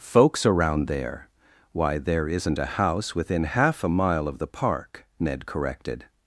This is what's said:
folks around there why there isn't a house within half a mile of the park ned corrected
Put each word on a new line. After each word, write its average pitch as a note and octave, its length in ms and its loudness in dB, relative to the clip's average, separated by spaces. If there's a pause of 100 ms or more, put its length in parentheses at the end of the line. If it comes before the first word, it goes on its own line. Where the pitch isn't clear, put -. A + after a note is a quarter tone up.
folks - 460 4
around D#2+ 400 4
there C2+ 420 -6 (440)
why D2+ 260 0
there D#2+ 280 0
isn't E2 320 -2
a C#2+ 80 -2
house F#2 480 -2
within E2 300 -2
half C3 400 0
a F#2 40 0
mile E2+ 400 0
of C#2 100 -8
the D2+ 100 -6
park - 580 -6 (140)
ned C#2+ 260 -4
corrected C2 600 -6 (200)